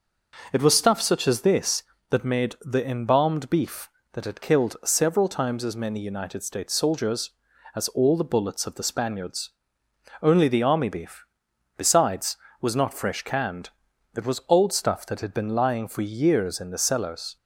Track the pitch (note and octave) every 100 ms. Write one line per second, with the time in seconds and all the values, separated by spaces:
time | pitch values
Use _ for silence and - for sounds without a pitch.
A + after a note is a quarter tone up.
0 | _ _ _ - - C3+ D3 - A#3 G#3+
1 | - - - A#2+ F#3+ E3 - - _ _
2 | _ B2+ B2+ B2 B2 - C3+ B2+ B2+ A#2+
3 | A#2 C3 D#3 D#3 C3+ E3+ A#2 - - _
4 | _ - G#2 - - D3+ A#2 - - -
5 | D#3+ F#3+ F#3+ - B2 A#2+ A#2+ A2 A2+ G#2+
6 | G2+ G2 F#2 G2 - G2+ F2+ - D3+ D#3+
7 | A2 A#2 - _ _ _ - A2+ - C#3+
8 | C3 E3 D#3+ A#2 G2 - - - - -
9 | A#2 G2+ F2+ - - _ _ _ _ _
10 | _ - D#3 F3 D3 A#2+ B2 D#3+ A#2 F2+
11 | E2 - _ _ _ _ _ - - E3+
12 | C3 F#2+ - - - _ B2 A#2 C3+ -
13 | G2+ - - C3+ A#2 F2+ - _ _ _
14 | _ A#2 A2+ B2+ - F3 G3+ - - F#2+
15 | - G#2 G#2+ A2+ G#2+ A2+ B2+ A#2 G#2+ -
16 | G#2 A2 D#3 C#3+ F#2 - F2+ F2+ - B2+
17 | F2+ E2 - -